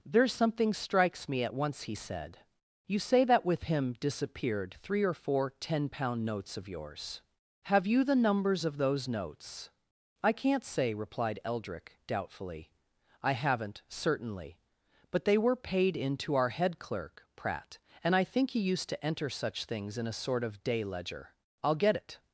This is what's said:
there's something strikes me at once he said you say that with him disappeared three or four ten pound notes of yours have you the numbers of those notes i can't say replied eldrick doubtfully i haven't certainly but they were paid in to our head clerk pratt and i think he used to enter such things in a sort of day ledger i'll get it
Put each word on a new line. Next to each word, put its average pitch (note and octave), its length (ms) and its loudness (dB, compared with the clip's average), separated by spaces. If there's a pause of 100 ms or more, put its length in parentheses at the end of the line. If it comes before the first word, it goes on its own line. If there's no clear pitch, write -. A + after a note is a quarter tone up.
there's G#3+ 280 4
something A3+ 400 2
strikes - 560 0
me B2+ 140 0
at A2 100 -2
once C#3 300 -2
he A2 120 -6
said E2+ 440 -8 (480)
you G3 120 -2
say B3+ 280 4
that A#3+ 180 6
with F3 200 0
him C#3 280 2
disappeared A#2+ 880 -2
three G3+ 240 0
or F#3 80 2
four C3+ 380 0
ten D3 400 -2
pound A#2+ 360 -2
notes G#2+ 320 -4
of G2 120 -8
yours D2+ 540 -10 (420)
have G3 200 2
you A#3+ 200 4
the C#4 120 4
numbers G3 480 4
of D3 140 -2
those C3+ 300 2
notes F#2+ 600 -6 (520)
i G#3+ 100 4
can't C4+ 320 0
say A#2+ 300 0
replied G#2+ 500 -4
eldrick G#2 600 -6
doubtfully F#2 640 -6 (540)
i C3+ 80 2
haven't A#2 560 -2
certainly G#2 720 -4 (500)
but F3+ 140 0
they G#3 120 4
were A#3+ 200 4
paid F#3 400 0
in C3+ 220 0
to D3 180 -2
our B2+ 140 4
head E3+ 280 0
clerk - 560 -8
pratt - 440 -6 (260)
and E3+ 100 4
i F#3 80 4
think B3+ 300 0
he A#3 80 0
used F#3 300 0
to - 160 -6
enter D#3 220 -2
such - 360 -4
things G#2 340 -6
in A#2 80 -2
a A2+ 60 -2
sort B2 320 -2
of G#2 180 -8
day A#2 220 0
ledger F2+ 500 -8 (300)
i'll D3+ 100 2
get G3+ 220 4
it - 260 -8 (140)